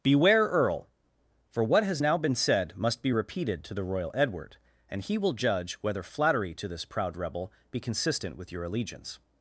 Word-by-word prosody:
"Beware, 185 +11 +7
earl! - - +1 0.6
for 115 - +1
what 115 - +5
has 190 -7 -1
now 150 +3 +4
been 155 -7 0
said 90 -8 +2
must 115 +1 -1
be 135 - +1
repeated 130 - -1
to 105 - -10
the 100 - -3
royal 95 -1 -3
Edward; - - -1 0.3
and 100 - -5
he 210 - -2
will 200 -3 +1
judge 90 -6 0
whether 100 -3 -4
flattery 145 - +1
to - - -7
this 85 -2 -7
proud - - -4
rebel 90 +1 -6 0.2
be 125 - -5
consistent 115 -2 -2
with 90 -1 -13
your 85 -1 -7
allegiance." 105 +3 -6
115 Hz, 190 wpm, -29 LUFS, 95-150 Hz, 0.6 s, Beware